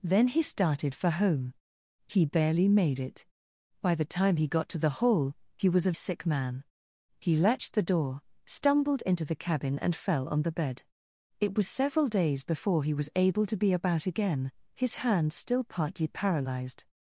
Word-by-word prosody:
Then 200 +8 +4
he 320 +6 +2
started 150 - 0
for 175 - 0
home. 155 -8 0 0.5
He 185 -5 +3
barely 160 +4 +2
made 180 -10 +3
it. 130 0 -8 0.6
By 180 - +3
the 160 -2 -1
time 185 +3 +1
he 155 0 +1
got 160 +2 -1
to 165 - -3
the 150 -2 0
hole, 185 - +2 0.2
he 190 - +2
was 180 0 +2
a 185 - +3
sick 170 0 0
man. 130 -4 -2 0.6
He 170 -4 +1
latched 205 +11 +2
the 210 - +3
door, 150 -6 -1 0.2
stumbled 285 -2 +2
into 180 -3 0
the 160 +1 -3
cabin 140 -4 -3
and 175 -2 0
fell 145 -10 -2
on 150 0 0
the 170 - -1
bed. 150 -6 -4 0.6
It 205 -2 -1
was 205 -3 +4
several 285 +3 +2
days 165 - 0
before 165 -1 -1
he 150 0 0
was 150 0 -2
able 185 +3 +3
to 215 +2 -2
be 200 0 +2
about 175 -2 0
again, 165 -9 -2 0.2
his 255 -2 +1
hand 180 -11 +1
still 250 +8 +1
partly 165 -5 -3
paralyzed. 130 -9 -3
170 Hz, 185 wpm, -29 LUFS, 150-200 Hz, 0.6 s, Then